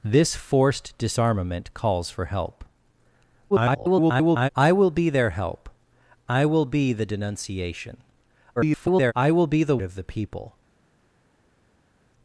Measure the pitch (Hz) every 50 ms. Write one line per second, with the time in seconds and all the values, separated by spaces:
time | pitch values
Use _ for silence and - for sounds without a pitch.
0 | - 107 107 147 165 - - - - - - 135 135 139 - - - - - -
1 | 117 110 - - 117 117 110 98 90 87 87 87 - - _ - - 110 95 87
2 | 85 - - - 92 - 101 98 82 82 - _ - _ _ _ _ _ _ _
3 | _ _ _ _ _ _ _ _ _ _ 202 110 117 120 135 - - 175 185 -
4 | 160 165 156 131 156 170 165 120 123 139 _ 131 139 160 180 202 196 185 147 170
5 | 170 165 139 135 120 107 80 98 95 85 85 - _ - _ _ _ _ _ _
6 | _ _ _ _ _ - 123 131 147 151 156 160 151 127 131 147 139 131 117 104
7 | 110 95 104 101 104 104 101 - - - 95 95 90 87 85 - - 113 - -
8 | _ _ _ _ _ _ _ _ _ _ _ 123 156 156 151 - - 175 180 185
9 | 135 120 110 123 131 151 165 175 175 147 151 156 160 143 143 120 95 90 90 98
10 | 92 - - 113 104 - - 90 - - _ _ _ _ _ _ _ _ _ _
11 | _ _ _ _ _ _ _ _ _ _ _ _ _ _ _ _ _ _ _ _
12 | _ _ _ _